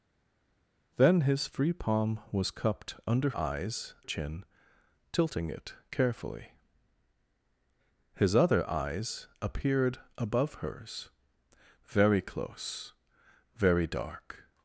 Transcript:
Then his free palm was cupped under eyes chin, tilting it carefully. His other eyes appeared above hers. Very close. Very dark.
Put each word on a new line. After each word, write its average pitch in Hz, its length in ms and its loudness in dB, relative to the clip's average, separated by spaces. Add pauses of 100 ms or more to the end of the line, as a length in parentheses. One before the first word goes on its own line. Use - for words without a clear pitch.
(960)
Then 170 260 8
his 139 260 2
free 160 260 0
palm 110 460 0 (120)
was 95 200 0
cupped - 440 -4 (120)
under 131 280 0
eyes 78 680 -6
chin, 78 420 -6 (680)
tilting 117 380 -2
it - 260 -10 (160)
carefully. 120 560 -4 (1700)
His 98 200 2
other 123 340 4
eyes 78 580 -6 (140)
appeared 131 580 -2 (180)
above 120 380 -2
hers. - 540 -10 (720)
Very 104 380 6
close. - 720 -10 (600)
Very 87 320 4
dark. - 640 -10 (140)